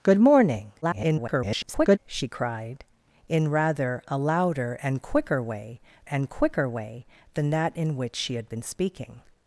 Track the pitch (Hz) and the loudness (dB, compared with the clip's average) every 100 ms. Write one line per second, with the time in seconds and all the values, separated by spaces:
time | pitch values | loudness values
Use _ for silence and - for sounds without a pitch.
0 | - 196 247 285 196 110 104 _ 165 175 | 6 6 8 8 6 0 -8 _ -4 0
1 | 160 156 117 139 185 - - - 311 302 | 0 0 0 -2 -2 -4 -4 2 4 4
2 | - - 123 - - 113 113 131 - _ | 2 -8 -8 -4 -6 -4 -10 -14 -18 _
3 | _ _ - 165 151 151 160 147 127 123 | _ _ -2 0 2 2 2 0 -2 -4
4 | - 139 143 165 180 143 120 120 143 131 | -4 -2 0 2 0 0 -4 -4 -4 -4
5 | - 294 - 139 113 107 110 117 _ _ | 0 -2 0 -4 -2 -8 -10 -18 _ _
6 | - 143 135 - 311 180 131 117 110 117 | -6 -4 -4 0 0 0 -4 -6 -10 -14
7 | - - _ - 147 156 160 165 160 135 | -20 -20 _ -4 0 0 -2 -2 -4 -2
8 | 123 - - 117 110 113 - - 185 - | -6 -6 -6 -6 -6 -10 -10 -6 -6 -6
9 | 120 117 _ _ | -16 -18 _ _